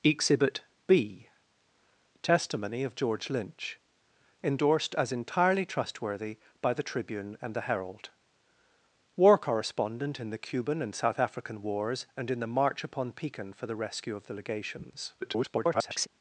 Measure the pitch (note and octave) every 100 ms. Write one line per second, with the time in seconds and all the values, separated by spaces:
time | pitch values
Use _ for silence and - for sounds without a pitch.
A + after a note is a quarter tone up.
0 | D3+ D3+ - C#3 C#3 - _ _ - F#3
1 | G#2+ F#2+ A#2 _ _ _ _ _ _ _
2 | _ _ - E3+ - C3 G2+ A#2 C3+ -
3 | B2 G#2+ - C3+ F#2 - - - _ _
4 | _ _ _ _ E3 C#3 D3 D3+ - -
5 | B2+ B2 A#2 - F3+ G3 F#3 - A#2 -
6 | A2 G2+ G#2+ G#2+ _ _ C3 B2 - B2+
7 | G#2+ G#2 G2+ G#2+ A#2 A2 G#2 G#2+ F#2 G#2
8 | - _ _ _ _ _ _ _ _ _
9 | _ - F#3+ G3+ - A2+ - - G#2+ A#2
10 | C#3+ C3+ A2+ G#2+ - B2+ A#2+ D#3 A2+ -
11 | A#2 A#2 A#2+ - - G#2+ G#2 G#2 G#2+ B2+
12 | - - B2 B2 A2+ B2 C#3 - - -
13 | B2 - D3+ - G2 F#2+ A2+ A2 G#2+ -
14 | - G#2 - G#2 G2+ G#2+ - - - -
15 | - _ - A2 - A2+ E3+ A2+ - -
16 | - _